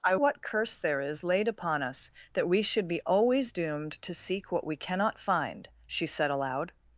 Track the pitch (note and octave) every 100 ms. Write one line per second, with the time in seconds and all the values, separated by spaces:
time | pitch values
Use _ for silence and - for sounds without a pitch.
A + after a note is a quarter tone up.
0 | F#3 F#3+ C#4+ - - G#3+ A3+ - E3 C#3+
1 | C#3 D3+ F3 F#3+ G#3+ G#3+ E3+ D3+ C3 -
2 | - - - - D#3 F#3+ G#3+ A3+ F3+ E3+
3 | - F#3+ A#3+ C4 B3 - D#3+ D3 D3+ -
4 | - E3+ - F#3+ - F3 D3+ D#3 - F#3
5 | G#3+ - - F3 B2+ - - - - -
6 | D#3+ - D3 C#3 C3+ C3 F3 _ _